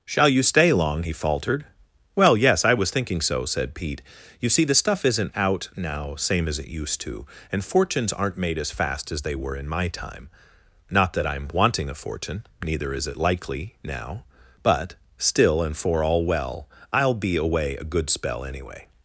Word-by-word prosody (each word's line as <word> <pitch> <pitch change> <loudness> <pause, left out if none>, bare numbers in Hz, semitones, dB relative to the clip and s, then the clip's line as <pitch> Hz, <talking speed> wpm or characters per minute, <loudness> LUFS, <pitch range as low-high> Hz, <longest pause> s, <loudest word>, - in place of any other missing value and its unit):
"Shall 150 - +5
you 130 -1 +4
stay 155 +5 +7
long?" 80 - 0
he 80 -1 -5
faltered. 80 - -2 0.5
"Well, 185 - +7
yes, 130 +3 +5
I - - +7
was 95 -6 +1
thinking 105 -11 -2
so," 65 -3 0
said - - -2
Pete. 70 -3 -7 0.4
"You 120 - -1
see, 160 +8 +6
the 140 -3 +1
stuff 200 +3 +4
isn't 115 -7 +1
out 95 -3 0
now 75 -4 -6
same 85 0 0
as 75 0 -2
it - - -10
used 75 -2 -4
to, - - -9 0.3
and 95 +1 -2
fortunes 150 - +1
aren't 100 -1 -3
made 85 -3 -2
as - - -3
fast - - -3
as 75 -3 -4
they - - -4
were 70 0 -6
in 70 +1 -9
my 85 +2 -2
time. - - -11 0.6
Not 95 -2 +3
that - - -1
I'm 70 -1 -5
wanting 90 -4 +2
a 75 - -9
fortune, 95 +8 -8 0.2
neither 75 -4 -4
is 70 - -3
it - - -8
likely 90 -2 -2
now? - - -9 0.4
But, - - +1 0.2
still 80 +2 +4
and 80 -1 -4
for 80 -1 0
all 85 +1 +1
well, 75 -8 -3 0.2
I'll 130 -3 +3
be 100 -4 -2
away 80 -5 -1
a - - -11
good 80 -1 -2
spell, 65 +1 -1
anyway." 65 0 -12
85 Hz, 195 wpm, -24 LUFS, 75-110 Hz, 0.6 s, stay